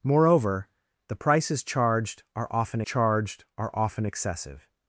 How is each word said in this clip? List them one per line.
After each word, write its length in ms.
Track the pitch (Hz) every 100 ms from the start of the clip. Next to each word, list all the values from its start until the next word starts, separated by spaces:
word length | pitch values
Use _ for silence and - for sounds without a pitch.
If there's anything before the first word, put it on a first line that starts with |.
Moreover, 640 | 131 147 160 170 107 95 - _ _ _ _
the 60 |
prices 460 | 110 151 151 - 147
charged 600 | - 135 120 113 110 - _
are 120 | - 117
often 320 | 113 113 117
charged 640 | 110 127 113 107 107 - _ -
are 120 | 110
often 340 | 104 110 -
excessive. 640 | 107 - 104 87 - 69 _ _